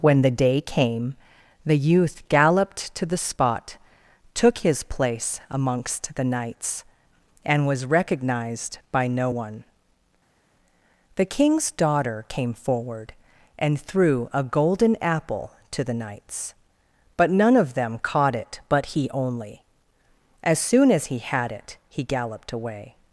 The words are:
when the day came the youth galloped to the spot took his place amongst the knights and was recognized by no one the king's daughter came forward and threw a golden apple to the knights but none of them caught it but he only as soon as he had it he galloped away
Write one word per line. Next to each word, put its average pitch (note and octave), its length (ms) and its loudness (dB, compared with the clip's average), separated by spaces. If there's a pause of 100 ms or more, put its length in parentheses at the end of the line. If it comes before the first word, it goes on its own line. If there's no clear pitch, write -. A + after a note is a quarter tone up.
when C#3+ 220 6
the C3 80 4
day C3 300 2
came A#2+ 520 -2 (500)
the D3+ 140 2
youth D#3+ 500 2
galloped E3 680 2
to - 100 -4
the E3+ 140 -4
spot - 560 -2 (580)
took - 260 2
his D#3+ 220 0
place - 580 -4 (120)
amongst C3 640 -4
the C#3 80 -2
knights A#2+ 600 -6 (640)
and C#3+ 220 2
was C3 180 -2
recognized B2+ 920 -2 (120)
by B2+ 160 0
no B2+ 220 0
one A2 380 -6 (1500)
the F#3+ 100 2
king's D4+ 440 2
daughter C#3 580 0
came B2 240 -4
forward A#2 600 -6 (460)
and D3 200 0
threw D3 540 2
a C#3 80 0
golden F3 580 2
apple D#3+ 520 -4 (180)
to - 140 -4
the B2 100 -4
knights - 640 -10 (600)
but E3+ 140 4
none G#3+ 260 6
of D#3+ 200 2
them A#2 260 -4
caught C#3 320 2
it - 340 -10
but C#3+ 180 0
he C#3 280 -2
only A#2+ 460 -6 (840)
as E3 180 2
soon B3+ 320 4
as D#3+ 140 2
he B2 140 -6
had A#2+ 320 -4
it - 260 -16 (100)
he - 160 -6
galloped A#2+ 480 -6
away A2+ 440 -10 (160)